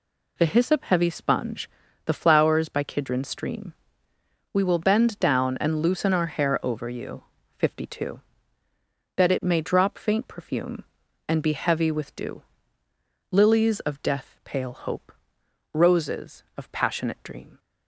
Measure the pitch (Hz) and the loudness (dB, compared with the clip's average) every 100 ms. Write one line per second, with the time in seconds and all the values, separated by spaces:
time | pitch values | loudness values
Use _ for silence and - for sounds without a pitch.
0 | _ _ _ _ 165 233 247 302 - 175 | _ _ _ _ 2 2 2 0 2 2
1 | 175 - - 131 - - - _ _ _ | 2 0 0 0 0 -8 -12 _ _ _
2 | - 156 170 156 156 156 160 147 147 - | -6 0 4 6 6 2 0 -4 -2 -4
3 | 139 127 139 - - - - - _ _ | -2 -4 -4 -6 -6 -6 -10 -16 _ _
4 | _ _ _ _ _ 196 185 170 190 208 | _ _ _ _ _ -2 0 2 4 4
5 | 233 208 160 131 131 131 151 156 165 185 | 2 2 2 4 2 0 -2 0 0 0
6 | 196 185 170 - 143 139 131 113 120 123 | 0 0 -2 -2 0 0 -2 -4 -6 -8
7 | 104 139 _ _ _ _ - - - - | -10 -12 _ _ _ _ -4 -2 -10 -6
8 | 76 127 _ _ _ _ _ _ _ _ | -8 -8 _ _ _ _ _ _ _ _
9 | _ - 180 185 180 170 156 180 196 - | _ 0 2 2 0 -2 2 2 2 -2
10 | - 220 - - - 120 - - - _ | -2 -2 -4 -16 -6 -6 -4 -10 -14 _
11 | _ _ - 160 156 147 - 160 160 151 | _ _ -4 -2 -2 -2 -2 0 0 -2
12 | 147 - - - _ _ _ _ _ _ | -6 -10 -10 -10 _ _ _ _ _ _
13 | _ _ _ 185 208 220 220 208 - 143 | _ _ _ 4 4 4 0 -2 -6 -4
14 | - 139 - _ - 135 127 123 - - | -4 -4 -8 _ -8 -6 -6 -8 -8 -8
15 | - _ _ _ _ _ _ 151 175 175 | -10 _ _ _ _ _ _ 2 4 4
16 | 156 95 - - _ - - - 120 - | -2 -8 -10 -20 _ -16 -14 -2 -2 -2
17 | 120 - - - - - _ _ | -6 -6 -12 -14 -16 -20 _ _